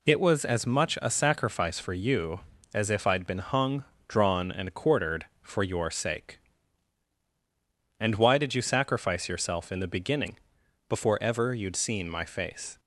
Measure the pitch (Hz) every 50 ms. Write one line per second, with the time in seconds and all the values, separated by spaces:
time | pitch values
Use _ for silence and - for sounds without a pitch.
0 | _ 151 151 - 190 175 160 143 - - 120 113 - 120 120 143 160 - - -
1 | - - - - 151 147 151 - - 113 - - 90 82 - - - - 90 90
2 | 95 127 139 101 82 80 80 87 - - - _ - _ - 104 104 101 104 101
3 | - 101 92 92 90 - 92 92 92 - - 135 135 131 139 143 135 - _ _
4 | _ - - 107 104 98 92 90 90 92 - 95 95 92 _ - - 151 151 113
5 | 85 80 80 80 - - _ _ _ - - 110 101 90 92 87 85 82 - -
6 | - 87 78 - _ - - _ _ _ _ _ _ _ _ _ _ _ _ _
7 | _ _ _ _ _ _ _ _ _ _ _ _ _ _ _ _ _ _ _ _
8 | 113 110 110 101 113 120 131 143 147 131 123 123 117 - - 127 139 - 127 113
9 | - 95 90 90 - - 90 - - - 87 85 - - 95 92 92 87 95 92
10 | 90 - 143 147 110 - - - _ _ _ _ _ _ _ _ _ _ 113 -
11 | - 113 104 - 107 113 117 117 117 127 127 117 101 95 87 - - - 113 101
12 | 87 85 82 82 85 - - 98 90 82 - - - - - _ _